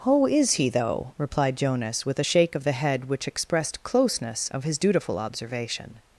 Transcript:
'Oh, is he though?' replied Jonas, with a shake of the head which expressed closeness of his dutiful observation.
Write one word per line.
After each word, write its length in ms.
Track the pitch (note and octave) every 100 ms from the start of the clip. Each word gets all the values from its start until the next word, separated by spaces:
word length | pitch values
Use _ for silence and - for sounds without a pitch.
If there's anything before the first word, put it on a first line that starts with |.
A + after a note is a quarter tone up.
'Oh, 220 | B3+ C#4+
is 280 | C4+ D4 C4
he 160 | - C3
though?' 440 | B2 A#2 D#2 - -
replied 380 | C#3+ - C#3
Jonas, 500 | B2+ C#3 B2+ A2+ A2+
with 120 | C3+ C3+
a 60 |
shake 340 | C#3+ F3 E3+ D3+
of 80 |
the 80 | C#3
head 340 | B2+ D3 C3 C3
which 220 | C3+ -
expressed 560 | - - E3 D3+ -
closeness 640 | - B3 C4 - A2+ A#2 -
of 120 | C3+
his 140 | C#3+ D3
dutiful 420 | G3 F3+ - F#2
observation. 800 | G#2+ - A#2 B2 A#2 - A#2 A2 _